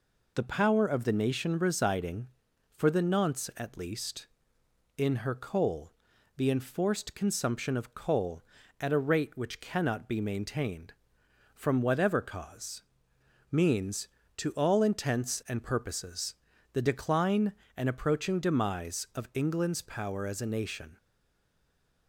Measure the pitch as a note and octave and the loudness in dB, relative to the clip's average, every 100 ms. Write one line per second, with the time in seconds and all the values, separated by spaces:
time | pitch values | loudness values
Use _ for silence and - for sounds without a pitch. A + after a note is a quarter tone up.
0 | _ _ _ - B2+ - G#3 A3 G3+ C3+ | _ _ _ -6 -4 2 4 4 4 2
1 | A#2+ G#2+ A2 C3 E3+ E3 F3+ D#3+ G#2 F#2+ | 2 2 2 0 -2 2 0 2 2 2
2 | F2 F#2+ B2 _ _ _ _ - D#3 F3 | -2 -6 -10 _ _ _ _ 2 4 4
3 | F3 G3 F#3 C3 - - A#2+ - F2 A2 | 2 2 2 0 -8 -8 -10 -8 -8 -6
4 | - - - _ _ _ _ _ _ - | -8 -10 -16 _ _ _ _ _ _ -2
5 | C#3 B2+ B2 B2+ - G3 C#3 D#2+ D2+ _ | 0 0 -2 -6 -4 2 2 0 -10 _
6 | _ _ _ - C3 C3 B2+ - F#3+ G#3 | _ _ _ -2 0 0 -2 -2 0 0
7 | - - G3+ - A#2 A#2 - B2+ - - | -6 -2 -2 0 -2 -2 -2 -4 -4 -8
8 | - C#3+ F2+ D#2+ _ - - _ C#3 D3 | 0 0 0 -6 _ -20 -20 _ 0 0
9 | C3+ D#3+ C#3+ - A#2 - - F3+ D#3 A2 | 4 2 2 -6 -8 -8 -4 0 0 0
10 | - A2+ G#2 G2 G2+ D#3 B2+ E2+ E2 - | -2 -2 0 -2 -4 -2 -4 -4 -12 -20
11 | _ _ _ _ _ - D3+ C3 B2 B2+ | _ _ _ _ _ -4 0 2 4 4
12 | G3 D#3 - A#2 - - - - _ _ | 4 2 -2 -12 -12 -14 -14 -14 _ _
13 | _ _ _ _ _ D3 F3 G#2+ F#2+ G#2 | _ _ _ _ _ 2 4 4 0 -6
14 | - _ _ - D#3 C#3+ D#3 G3+ G#3+ - | -10 _ _ -6 -6 0 4 4 4 2
15 | C3 A#2+ B2+ - - A#2+ - B2 G#2 - | 0 0 -2 -6 -4 -6 -2 -2 -2 -10
16 | F2+ F2+ - - _ _ _ C3 B2+ C3 | -10 -8 -10 -10 _ _ _ 0 0 0
17 | - D#3+ F#3 G#3 G#3 - _ - B2+ B2+ | 0 2 4 4 2 -2 _ -2 -2 0
18 | D3+ D3+ - F#3 F3 C#3+ G#2 F#2 E2+ - | 0 0 0 0 2 2 2 -2 -6 -8
19 | - - A#2 C3+ D3+ E3+ F3 F3 - - | -8 -10 -6 -2 0 0 -2 -2 -6 -6
20 | G#2 G2 G2+ G2 A#2 A2 G#2 - D#2+ E2 | -4 -4 -4 -4 -2 -2 -2 -6 -14 -20
21 | _ _ _ _ _ _ _ _ _ _ | _ _ _ _ _ _ _ _ _ _